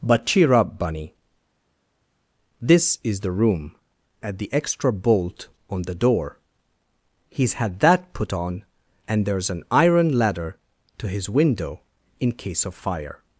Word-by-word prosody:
But 120 -1 +3
cheer 165 -9 +5
up, 115 -3 +3
Bunny! 80 -2 -6 1.5
This 170 +5 +5
is 105 -4 -2
the 95 - -3
room; 90 -7 0 0.5
at 100 -3 -7
the 105 +4 -8
extra 140 -3 0
bolt 95 -3 0 0.2
on 95 -2 -4
the 90 +1 -7
door; 120 +7 0 0.9
he's 130 -4 0
had 100 -6 -4
that 180 +2 +4
put 105 -2 -5
on, 90 +2 -5 0.5
and 105 -1 0
there's 95 -2 -1
an 90 -3 -6
iron 170 -5 +5
ladder 85 -8 -1 0.4
to - - -7
his 100 0 -5
window 130 - 0 0.4
in 120 -2 0
case 95 -7 -3
of 95 -2 -9
fire! 80 -8 -7
105 Hz, 145 wpm, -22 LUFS, 90-125 Hz, 1.5 s, cheer